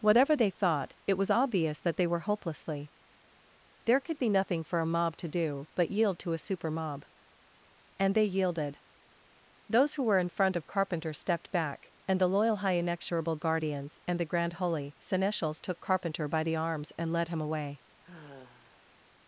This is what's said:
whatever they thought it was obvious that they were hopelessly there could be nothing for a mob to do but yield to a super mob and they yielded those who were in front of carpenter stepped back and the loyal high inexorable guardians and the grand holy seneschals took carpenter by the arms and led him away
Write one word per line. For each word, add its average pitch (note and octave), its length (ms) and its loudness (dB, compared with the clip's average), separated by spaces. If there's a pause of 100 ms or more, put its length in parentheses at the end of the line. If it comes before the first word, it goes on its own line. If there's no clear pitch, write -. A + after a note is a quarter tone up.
whatever A#3+ 340 6
they A3+ 140 2
thought D#3 460 0 (100)
it G3 80 2
was F#3+ 160 0
obvious G3+ 500 2
that E3+ 160 -2
they F3+ 120 2
were E3+ 140 0
hopelessly D#3 720 -4 (920)
there B3 140 6
could D4+ 180 -4
be A#3 120 2
nothing F#3+ 340 2
for E3+ 160 -2
a E3 60 2
mob E3 320 0
to E3 120 -6
do D3+ 460 -2
but F3 160 2
yield G3+ 280 2
to E3+ 120 -4
a E3 60 0
super F3 320 -4
mob D3+ 340 -4 (960)
and G3 160 2
they G#3+ 100 4
yielded F3+ 560 0 (880)
those B3+ 280 4
who C#4 80 -2
were G#3 140 4
in F3+ 120 2
front F#3+ 260 2
of E3 100 -2
carpenter E3 460 -2
stepped - 400 -2
back D#3+ 400 -4 (160)
and F#3+ 100 2
the F3+ 100 4
loyal G#3 360 2
high F#3 140 2
inexorable E3+ 580 -2
guardians D3+ 720 -2
and F3 100 0
the E3+ 80 0
grand E3+ 280 -2
holy D#3+ 440 -2
seneschals F#3 600 -2
took - 220 -6
carpenter E3 480 -2
by D#3+ 140 0
the D#3+ 120 0
arms D#3+ 420 -4
and E3 140 -2
led E3 160 0
him E3 140 -4
away D3+ 400 -4 (1500)